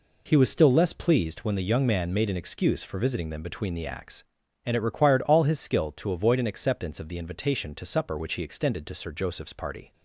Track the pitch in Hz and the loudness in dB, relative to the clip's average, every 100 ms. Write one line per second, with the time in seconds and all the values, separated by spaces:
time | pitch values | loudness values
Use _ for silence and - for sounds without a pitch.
0 | _ _ - 151 127 - 151 131 175 - | _ _ 2 4 4 6 6 6 2 0
1 | - 143 80 - 107 98 92 120 131 98 | 2 2 2 -2 -2 -2 0 2 2 2
2 | 87 98 110 90 - - 180 80 - 92 | 0 0 0 -2 -4 0 0 0 -4 -4
3 | 123 120 80 78 85 - 98 85 76 69 | -2 -2 -4 -6 -8 -6 -4 -4 -6 -8
4 | - - _ _ _ _ - 117 110 - | -10 -12 _ _ _ _ -4 -2 -2 2
5 | 147 131 - 160 147 156 - 107 78 - | 4 4 4 4 4 0 2 0 0 -4
6 | 104 87 107 127 117 - - 123 85 - | -6 2 2 2 0 0 -2 -2 -4 -6
7 | 78 87 82 87 143 139 78 73 87 160 | -8 -8 -6 -4 -2 -2 -6 -8 -2 -2
8 | - 78 82 - 80 - 143 92 76 92 | -2 -6 -4 -6 -6 -2 -2 -2 -6 -8
9 | 87 76 92 - - - 76 - - _ | -8 -4 -4 -4 -10 -8 -8 -8 -14 _